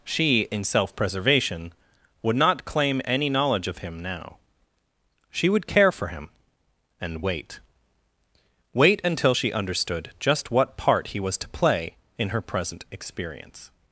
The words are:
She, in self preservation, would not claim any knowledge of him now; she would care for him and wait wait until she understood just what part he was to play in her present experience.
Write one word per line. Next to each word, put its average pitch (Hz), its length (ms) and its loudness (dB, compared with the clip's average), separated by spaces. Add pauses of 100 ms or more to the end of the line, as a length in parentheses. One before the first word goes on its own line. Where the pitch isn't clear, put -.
She, 143 380 2 (100)
in 104 120 -2
self 101 320 0
preservation, 95 760 0 (480)
would 113 140 2
not 156 300 2
claim 143 400 0
any 139 240 0
knowledge 135 380 0
of 92 120 -6
him 82 220 -8
now; 87 360 -10 (920)
she - 200 0
would 202 180 2
care 196 240 6
for - 160 -8
him 76 220 -10 (720)
and 82 240 -6
wait 90 380 -4 (1120)
wait 175 300 6
until 147 320 2
she - 180 0
understood 90 680 -4
just - 320 0
what 131 240 2
part 117 320 2
he 104 120 -6
was 95 180 -2
to - 100 -10
play 101 480 0 (220)
in 104 120 0
her 113 120 -2
present - 500 -6
experience. - 800 -12 (200)